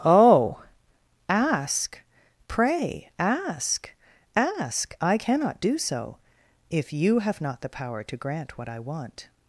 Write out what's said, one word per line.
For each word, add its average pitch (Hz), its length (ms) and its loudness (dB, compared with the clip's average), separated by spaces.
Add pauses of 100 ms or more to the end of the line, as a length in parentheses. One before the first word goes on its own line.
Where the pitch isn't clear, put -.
"Oh! 175 560 8 (640)
ask, 202 720 0 (460)
pray, 254 600 -2 (100)
ask." 208 720 -2 (460)
"Ask! 240 680 -2
I 185 160 2
cannot 240 440 -2
do 247 180 0
so, 117 400 -6 (520)
if 156 240 -4
you 202 260 2
have 208 220 -4
not 139 200 -6
the 135 80 -8
power 120 340 -8
to - 140 -10
grant 147 400 -8
what 117 120 -10
I 117 100 -10
want." 131 500 -10 (200)